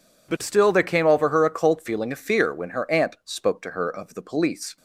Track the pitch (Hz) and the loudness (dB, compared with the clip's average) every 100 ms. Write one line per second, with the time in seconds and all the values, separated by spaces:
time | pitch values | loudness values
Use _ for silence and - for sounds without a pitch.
0 | _ _ _ 165 - 208 208 185 180 170 | _ _ _ -8 0 2 4 4 2 2
1 | 160 151 151 156 156 160 160 160 - 110 | 4 4 4 2 0 2 0 0 -4 -4
2 | 113 135 - 220 95 71 87 131 - 160 | -4 -8 -2 0 0 -4 -8 -6 -2 0
3 | 139 - - - 104 90 92 92 85 - | 0 -4 -14 -2 -2 -2 -8 -6 -6 -6
4 | 98 - - 143 165 85 - - | -12 -16 -8 -2 -2 -4 -14 -14